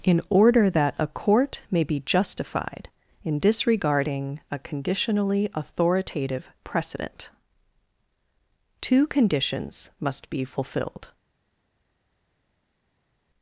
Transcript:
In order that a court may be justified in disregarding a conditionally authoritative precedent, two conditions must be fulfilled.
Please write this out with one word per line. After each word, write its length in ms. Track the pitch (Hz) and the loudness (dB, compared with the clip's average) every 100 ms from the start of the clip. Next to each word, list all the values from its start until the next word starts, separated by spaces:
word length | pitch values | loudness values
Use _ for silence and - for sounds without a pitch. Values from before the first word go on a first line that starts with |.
In 160 | - 170 - | 4 2 4
order 400 | 190 226 240 202 | 6 6 6 4
that 240 | 165 143 - | 4 2 0
a 80 | |
court 560 | 151 - - 214 277 - - | -4 -2 2 2 2 -6 -2
may 140 | 175 | 0
be 160 | 156 147 | 0 -2
justified 880 | - 185 196 - - - - - - _ _ _ | 0 0 0 -6 -6 -6 -6 -10 -16 _ _ _
in 140 | 170 147 | -4 2
disregarding 1000 | 190 220 - 220 151 143 143 139 139 143 _ | 2 2 0 2 2 0 0 -4 -6 -8 _
a 80 | 139 | -10
conditionally 880 | - 143 139 196 - 208 202 202 208 | -6 -6 -4 -2 0 0 0 0 -2
authoritative 960 | - 143 - 170 185 185 151 135 131 - _ | -4 -8 -2 2 0 -2 -4 -4 -6 -10 _
precedent, 680 | - 175 - - - - - _ _ _ _ _ _ _ _ _ _ _ _ _ _ _ | -6 -4 -4 -8 -8 -10 -18 _ _ _ _ _ _ _ _ _ _ _ _ _ _ _
two 240 | - 254 | 2 2
conditions 840 | 294 294 214 143 - 131 69 - - _ | 4 2 2 2 -2 -6 -6 -10 -12 _
must 320 | 143 135 - | -6 -6 -8
be 120 | 139 | -6
fulfilled. 680 | 131 - 131 143 - - - _ _ _ _ _ _ _ _ _ _ _ _ _ _ _ _ _ _ _ _ _ _ _ | -4 -6 -4 -4 -6 -10 -20 _ _ _ _ _ _ _ _ _ _ _ _ _ _ _ _ _ _ _ _ _ _ _